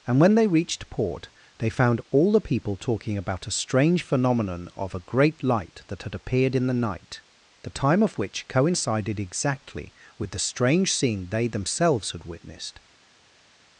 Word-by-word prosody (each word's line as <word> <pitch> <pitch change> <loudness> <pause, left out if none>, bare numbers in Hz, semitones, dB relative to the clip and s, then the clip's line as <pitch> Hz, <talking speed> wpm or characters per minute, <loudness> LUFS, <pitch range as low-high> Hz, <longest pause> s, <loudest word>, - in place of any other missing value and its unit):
And 125 +2 +3
when 185 +7 +8
they 225 -1 +6
reached 165 -3 0
port, - - -5 0.3
they 115 - -1
found 120 0 +2
all 150 +9 +4
the 220 0 +5
people 105 -7 -3
talking 105 +2 -4
about 95 -2 -6
a - - -8
strange 135 - +2
phenomenon 115 - -1
of 95 -1 -7
a - - -6
great 140 - +1
light 115 -9 -2
that - - -11
had - - -9
appeared 130 +2 0
in 130 -1 +1
the 130 - 0
night, 115 -8 -4 0.4
the - - -10
time 145 +9 +3
of 220 - +1
which 100 -4 -5
coincided 115 - 0
exactly 135 +9 -5 0.2
with - - -7
the - - -8
strange 165 +9 +2
scene 105 -10 0
they 110 +4 -1
themselves 115 - 0
had 85 -2 -14
witnessed. 85 0 -13
125 Hz, 170 wpm, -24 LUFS, 100-145 Hz, 0.4 s, when